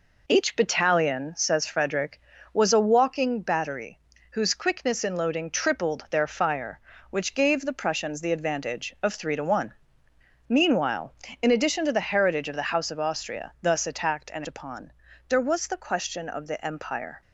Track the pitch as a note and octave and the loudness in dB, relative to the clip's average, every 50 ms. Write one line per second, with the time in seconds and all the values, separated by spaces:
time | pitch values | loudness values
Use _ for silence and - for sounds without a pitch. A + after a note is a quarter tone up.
0 | _ _ _ _ _ - G#3+ G4+ - - - - A3+ - - - F3 F3+ F3+ E3+ | _ _ _ _ _ 4 4 4 4 2 0 0 0 2 2 2 4 4 6 4
1 | D#3+ D3 C3 B2+ C#3 D3+ E3+ - - - E3 D#3 - - - E3 D3 C#3+ D3 C#3+ | 4 2 0 -2 -4 -6 -4 -4 0 2 2 0 0 -2 0 -2 0 0 0 -2
2 | C#3+ D3+ - _ _ - - - - - _ G3+ A3 G3 A3+ A3 G#3+ G#3+ A3+ A#3+ | -2 -4 -8 _ _ -20 -20 -20 -20 -4 _ 2 4 4 4 4 6 6 6 6
3 | C4 C4+ - C#4+ C4 B3+ B3 A3 F3+ - E3+ D#3+ D#3+ D3 C#3 B2+ A2+ - - _ | 6 4 2 -2 0 0 0 -2 0 0 0 0 0 -2 -6 -8 -10 -12 -16 _
4 | _ _ _ _ _ _ - G#3+ G#3+ G3+ - - - F#4 F4+ - - B3+ A3+ - | _ _ _ _ _ _ -4 -2 0 0 -2 0 -2 -2 -2 0 -2 -2 -2 0
5 | - G3 F#3 F3 E3 E3 D#3 D#3+ E3 D#3+ - - - D#4+ D#4 - F3 D#3+ D3+ C3 | -2 -2 -2 0 0 0 0 -2 -4 -4 -4 0 0 0 0 2 0 -2 -2 -4
6 | - _ - D#3 D3+ - - - F#3 D#3+ D3 C3+ B2 G#2+ - - _ - - - | -6 _ 0 0 0 0 0 0 0 0 0 -2 -4 -8 -10 -14 _ -20 -20 -20
7 | - - - G3 F#3+ - - C4 C#4 C#4+ D4+ C#4 C#4 C#4+ C4+ - - F3 D#3+ - | -16 -4 -4 -4 -4 -2 0 2 2 2 2 0 -2 -6 -8 -2 -2 -2 -2 0
8 | - D3+ D3+ D3+ E3 E3+ E3+ D#3+ D#3 D#3 D3 C#3+ C#3 A#2 B2 A#2 - - - _ | -4 -6 -6 -4 -2 -2 -2 0 0 -4 -4 -2 -4 -4 -6 -6 -8 -12 -8 _
9 | - G#3 G#3 - - D#3 D3 D3 D3 E3 G#3 G3 B2 G#2+ - _ _ _ _ _ | -4 -4 -2 -2 -4 -4 -2 -2 0 0 2 0 0 -4 -10 _ _ _ _ _
10 | _ _ _ _ _ _ _ _ _ _ A3+ C#4+ E4+ F4+ B3+ F3 D3 B2+ A#2 F2 | _ _ _ _ _ _ _ _ _ _ 4 4 6 6 4 4 4 2 0 -2
11 | D#2+ - - _ - - - _ - A#3+ A#3+ A3 C#4 D#4 - E4+ E4 D4 A#3+ G#3+ | -6 -10 -16 _ -18 -18 -8 _ 4 4 4 6 4 0 0 0 0 0 0 0
12 | F#3 - G3+ G3+ G3 F#3 E3 D3+ C#3+ D3+ C#3 C#3+ C#3+ - E3+ E3+ E3 - D#3+ D3+ | -2 2 2 4 4 4 2 0 -4 -4 -6 -4 -4 0 0 0 -2 -2 -4 -2
13 | D#3 D#3+ D#3+ - - - A2 G2 - - - _ - F3 E3 D#3 - E3 D3+ - | -2 -2 -2 -4 -8 -8 -8 -10 -10 -12 -14 _ 0 0 2 2 0 -6 -6 -2
14 | - D#3+ D3+ D3+ _ - - - D3 D#3 - - - C#3 B2+ A2 - - _ _ | -2 -2 -2 -2 _ -10 -10 -8 -8 -8 -12 -12 -12 -12 -12 -12 -14 -18 _ _
15 | _ - - - _ _ B3+ B3+ B3 C4+ E4 E4+ - - F#4+ F4+ - - G3 F3+ | _ -20 -20 -20 _ _ 0 2 2 2 0 -2 -2 -6 -8 -10 -4 -4 -2 -2
16 | - - - F3+ E3 D#3+ - D3+ D3+ D3 D#3 - - D#3 D#3 D3+ - - C3 A#2+ | -2 -6 -8 -8 -8 -8 -8 -8 -6 -6 -8 -6 -4 -6 -6 -6 -8 -8 -6 -6
17 | A2 D#2+ D#2 - _ _ | -6 -10 -14 -18 _ _